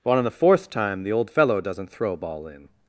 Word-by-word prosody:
But 125 +1 +3
on 130 - +2
the 115 - -2
fourth 190 +2 +4
time 100 - -3
the 100 - -4
old 115 -1 -1
fellow 145 -8 +3
doesn't 95 0 -8
throw - - -4
ball 80 -1 -10
in. 70 -2 -20
105 Hz, 250 wpm, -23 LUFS, 95-130 Hz, -, fourth